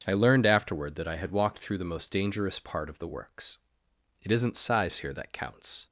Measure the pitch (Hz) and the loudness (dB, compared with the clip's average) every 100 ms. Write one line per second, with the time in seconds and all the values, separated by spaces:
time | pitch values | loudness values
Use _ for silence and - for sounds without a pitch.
0 | - 98 117 131 110 104 - 82 73 78 | 0 4 6 6 6 4 2 -6 -4 -6
1 | 82 80 85 98 104 - - 98 87 82 | -6 -4 -2 0 0 -2 -4 -4 -2 -6
2 | - 98 101 104 98 - - 80 76 76 | -2 0 0 0 -4 -4 -6 -6 -6 -8
3 | 85 67 - - - - _ _ _ _ | -8 -8 -12 -10 -10 -10 _ _ _ _
4 | _ _ 101 117 120 - - 113 87 - | _ _ 0 2 2 0 2 4 2 -2
5 | 71 67 - - 64 - - - - | -4 -8 -10 -8 -10 -6 -6 -6 -6